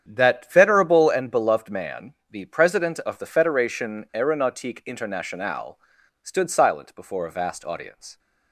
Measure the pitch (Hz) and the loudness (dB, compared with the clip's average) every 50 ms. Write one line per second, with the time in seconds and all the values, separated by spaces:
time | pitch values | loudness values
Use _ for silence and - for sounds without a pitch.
0 | _ - 107 110 127 123 120 - - _ - 175 196 196 208 196 185 160 170 165 | _ -14 0 4 4 4 4 2 -10 _ 6 6 6 8 6 2 4 6 4 4
1 | 156 151 - 131 131 120 - 120 110 110 110 113 - - 104 95 85 73 62 62 | 6 4 2 0 -2 -2 -2 0 2 2 2 0 0 -6 -8 -8 -8 -8 -10 -14
2 | - 127 _ _ _ _ 107 104 92 _ - - 165 180 180 202 170 165 160 - | -16 -18 _ _ _ _ -14 -14 -14 _ 2 4 4 4 4 0 -2 -2 -6 -6
3 | - 107 101 _ 98 - - 160 165 165 151 131 120 113 - - 127 110 107 107 | -8 -8 -8 _ -14 -2 0 2 2 2 2 0 -2 -2 -4 -6 -8 -8 -8 -12
4 | - _ - 110 123 151 156 147 135 123 120 - - 127 110 - _ - 123 - | -14 _ -6 -2 -2 -2 0 0 -2 -4 -4 -6 -10 -10 -10 -10 _ -14 -10 -10
5 | 117 104 98 90 82 - - 87 98 98 78 60 55 65 - _ _ _ _ _ | -8 -6 -6 -8 -8 -8 -10 -8 -8 -6 -6 -8 -10 -14 -18 _ _ _ _ _
6 | _ _ _ _ _ - - 185 185 165 - - 147 110 82 73 69 - _ - | _ _ _ _ _ -6 -4 -4 -2 0 2 2 2 2 2 -2 -10 -18 _ -20
7 | 92 - 98 92 85 82 80 87 90 85 - - - 85 85 - - - - _ | -14 -8 -6 -6 -6 -6 -6 -6 -6 -6 -6 -10 -10 -10 -10 -10 -12 -18 -20 _
8 | - - - _ _ _ _ _ _ _ | -20 -20 -20 _ _ _ _ _ _ _